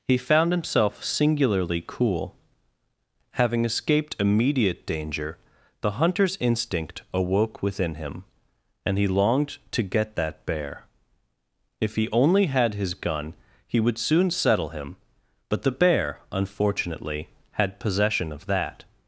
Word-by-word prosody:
He 130 - +5
found 155 +7 +4
himself 160 - +1
singularly 105 - +2
cool. 100 -10 -2 1.0
Having 120 -1 +2
escaped 150 +6 +1
immediate 105 0 +2
danger, 75 0 -4 0.4
the 105 - +1
hunter's 180 - +2
instinct 115 -9 -1
awoke 95 +4 0
within 95 -5 -1
him, 75 -2 -9 0.6
and 100 - 0
he 100 0 +3
longed 115 +10 +2
to 120 - +1
get 110 +2 -1
that 80 -1 -4
bear. 75 -3 -5 0.9
If 110 0 -2
he 110 +1 0
only 170 - +5
had 125 -6 +2
his 100 -3 -2
gun, 80 -4 -4 0.3
he 120 - +1
would 115 0 +1
soon 175 +4 +3
settle 110 - +2
him, 75 -3 -9 0.5
but 105 - -1
the 135 - +3
bear, 175 +7 +2
unfortunately, 95 -6 -2 0.2
had 100 -1 -1
possession 105 -5 +1
of 75 +4 -11
that. 95 -3 -2
105 Hz, 130 wpm, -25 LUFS, 90-125 Hz, 1.0 s, He